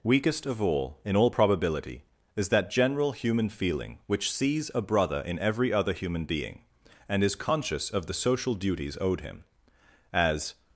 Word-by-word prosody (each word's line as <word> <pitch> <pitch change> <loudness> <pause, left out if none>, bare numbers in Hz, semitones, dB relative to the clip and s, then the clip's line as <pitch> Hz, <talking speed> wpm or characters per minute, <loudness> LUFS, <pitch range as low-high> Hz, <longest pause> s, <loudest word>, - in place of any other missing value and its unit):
Weakest 140 +5 +3
of 130 -4 -3
all, 70 -8 0
in 100 -1 0
all 115 +4 +7
probability, 85 - +1 0.3
is - - 0
that - - +3
general 140 +3 +3
human 115 -4 0
feeling 95 -4 -4
which 100 0 0
sees 150 +3 0
a 120 - 0
brother 70 -6 +1
in 85 -1 -4
every 110 +5 +1
other 100 -2 +2
human 85 -4 -4
being 80 -3 -4 0.5
and 100 0 +1
is 100 0 +3
conscious 155 +8 -1
of 100 -6 -3
the 95 - -6
social 125 +6 +1
duties 85 -8 -3
owed 95 -3 0
him. - - -13 0.7
As 75 -1 +1
100 Hz, 165 wpm, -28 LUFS, 85-125 Hz, 0.7 s, all